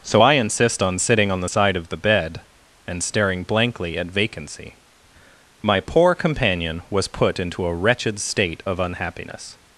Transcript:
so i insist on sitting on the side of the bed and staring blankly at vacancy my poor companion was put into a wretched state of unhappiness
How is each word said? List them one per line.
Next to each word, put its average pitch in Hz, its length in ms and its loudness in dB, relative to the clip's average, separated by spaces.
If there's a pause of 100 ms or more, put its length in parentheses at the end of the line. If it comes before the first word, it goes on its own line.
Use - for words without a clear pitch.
so - 220 4
i 131 140 8
insist 117 480 2
on 92 160 0
sitting 104 320 2
on 92 100 -2
the 90 80 -4
side 101 300 2
of 85 120 -6
the 87 80 -6
bed 82 460 0 (440)
and 90 160 -6
staring 95 420 0
blankly 107 540 -2
at 87 120 -4
vacancy 90 680 -6 (840)
my 101 180 4
poor 175 340 4
companion 90 760 -2
was 98 180 0
put 98 320 0
into 90 260 -4
a 85 80 -2
wretched 104 460 0
state 87 440 -2
of 92 160 -4
unhappiness 87 760 -8 (220)